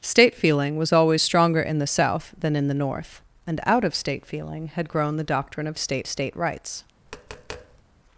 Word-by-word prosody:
State 240 +1 +7
feeling 145 -3 +1
was 160 0 -1
always 160 -1 +5
stronger 170 -2 +4
in 155 0 -3
the 145 - -1
South 145 +2 0
than 155 -3 -1
in 140 -1 0
the 140 - -1
North 140 -1 -5 0.3
and 160 -3 -4
out 230 +3 +4
of 175 - -1
State 140 -1 -4
feeling 150 - -10
had 170 -3 -4
grown 155 -1 -2
the 160 - -3
doctrine 150 +2 -4
of 155 0 -8
State 130 -2 -3
State - - -5
rights. - - -5
155 Hz, 185 wpm, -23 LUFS, 145-160 Hz, 0.3 s, State